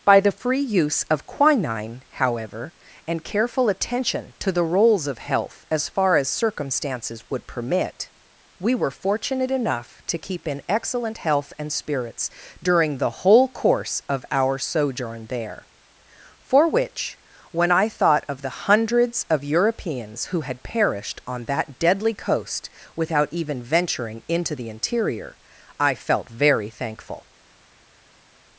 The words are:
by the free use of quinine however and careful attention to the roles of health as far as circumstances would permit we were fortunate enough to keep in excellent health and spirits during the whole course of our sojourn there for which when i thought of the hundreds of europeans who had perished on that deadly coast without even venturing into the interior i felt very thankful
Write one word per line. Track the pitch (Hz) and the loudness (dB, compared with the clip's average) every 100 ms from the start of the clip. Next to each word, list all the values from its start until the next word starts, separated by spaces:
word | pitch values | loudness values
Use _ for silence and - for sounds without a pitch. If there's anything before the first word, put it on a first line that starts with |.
by | - 196 | 8 6
the | 196 | 6
free | - 240 262 | -2 -2 -2
use | 277 208 147 - - | 0 0 2 -2 -2
of | 151 - | -2 -2
quinine | - 294 277 143 110 110 123 - | 2 4 4 0 -4 -6 -12 -16
however | - 131 117 110 107 143 _ - - | 0 0 0 -6 -8 -10 _ -20 -14
and | - 170 | -6 -6
careful | - 208 233 - 247 | -2 -2 0 2 2
attention | 190 - 240 254 139 101 - | 0 -2 -4 -2 -4 -8 -4
to | 202 | -2
the | 175 | 0
roles | 165 180 226 202 | 2 4 4 4
of | 143 123 | 0 -6
health | - 131 - - _ | -2 -2 -2 -12 _
as | 156 - | -2 -2
far | - 190 | 0 4
as | 160 135 | 4 2
circumstances | - 226 185 139 - 143 123 - 113 - | 0 -2 -2 -6 -4 -4 -6 -8 -12 -6
would | 127 | -6
permit | - - 120 180 123 - - _ _ _ _ _ | -6 -8 -2 0 -2 -6 -16 _ _ _ _ _
we | 190 | -2
were | 254 147 | 0 -2
fortunate | - 190 214 - 262 254 | -2 -2 -2 -2 -2 0
enough | 262 208 120 117 - - | 0 0 -2 -6 -14 -6
to | - | -6
keep | - 180 - | -4 -6 -4
in | 143 - | -8 -2
excellent | 214 - 247 233 220 | -2 -2 -4 -4 -4
health | 165 143 139 - | 0 0 0 -10
and | 151 | -6
spirits | - - 139 117 - - - - - | -6 -4 -4 -4 -6 -10 -10 -20 -8
during | 180 175 156 135 | 0 2 2 0
the | 127 - | -2 2
whole | 185 233 262 | 6 6 6
course | - 196 120 - - - | 2 2 2 -2 -8 -4
of | 139 - | -4 0
our | 139 131 135 | 0 0 0
sojourn | - 160 147 131 117 113 113 | -2 0 0 -2 -8 -8 -6
there | 123 110 90 - _ _ _ _ - - _ | -6 -6 -10 -16 _ _ _ _ -20 -20 _
for | _ 269 320 | _ 4 4
which | 208 123 - - - _ - - | 2 0 -6 -10 -12 _ -20 -8
when | 165 175 | 0 4
i | 180 220 | 4 2
thought | - 180 147 - | 2 4 4 0
of | 131 | -6
the | 135 - | -6 -6
hundreds | - 214 220 240 240 - - | 4 4 4 2 2 -2 0
of | 147 | 0
europeans | 143 160 208 - 180 131 107 110 | 2 2 2 0 -6 -6 -6 -10
who | - 175 | -4 -4
had | 139 123 | -4 -8
perished | - 233 190 104 - - - | -6 0 0 0 -8 -12 -8
on | 123 | -8
that | 120 139 - 135 | -4 -4 -4 0
deadly | 165 196 220 | 0 2 -2
coast | 214 - 131 101 - - - - | -2 -2 -2 -2 -10 -12 -20 -14
without | - 160 156 147 | -6 0 0 0
even | 170 147 131 | -2 -4 -6
venturing | 120 165 180 - 113 113 - | 0 0 0 -4 -6 -8 -4
into | 170 170 | -2 -2
the | 131 117 | -6 -8
interior | 110 - 240 190 113 73 - _ - - - | -8 -4 -2 -2 -4 -8 -16 _ -20 -20 -2
i | 143 | 0
felt | 131 - 117 - | 0 0 0 0
very | 117 147 127 107 | 2 4 4 0
thankful | - 117 110 - 80 - _ _ _ _ _ _ _ _ _ _ _ _ | -6 -8 -8 -12 -12 -14 _ _ _ _ _ _ _ _ _ _ _ _